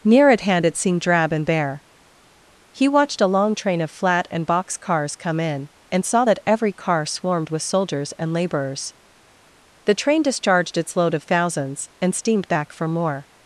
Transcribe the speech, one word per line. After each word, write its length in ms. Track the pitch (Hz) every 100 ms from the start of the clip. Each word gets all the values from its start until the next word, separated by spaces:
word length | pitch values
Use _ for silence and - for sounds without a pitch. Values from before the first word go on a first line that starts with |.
Near 260 | 208 247 285
at 120 | 226
hand 240 | 196 180
it 140 | 165 -
seemed 240 | 196 175
drab 320 | 180 175 160
and 120 | 156
bare. 380 | 156 160 143 143 _ _ _ _ _ _ _ _ _
He 160 | - 269
watched 320 | 285 285 -
a 80 | 196
long 280 | 190 208
train 260 | 214 202 170
of 100 | 160
flat 360 | - 185 175 -
and 140 | 165
box 320 | 160 175 185 -
cars 380 | - 165 147
come 240 | - 170 160
in, 300 | 165 143 143 _ _
and 140 | 185
saw 180 | - 233
that 160 | 247 196
every 280 | - 220 220
car 320 | - - 165
swarmed 440 | 151 - 180 175 156
with 140 | 156
soldiers 500 | - 190 190 143 143 -
and 140 | 160
laborers. 600 | 165 175 151 135 139 - - _ _ _ _ _ _ _ _
The 100 | -
train 260 | 208 285 311
discharged 560 | 285 247 - 180 175 170
its 200 | 160 190
load 180 | 170
of 80 | 160
thousands, 680 | - 175 175 165 139 139 - _
and 120 | 185
steamed 340 | - - 220 175
back 260 | 160 147
for 140 | - 160
more. 400 | 165 165 139 143 _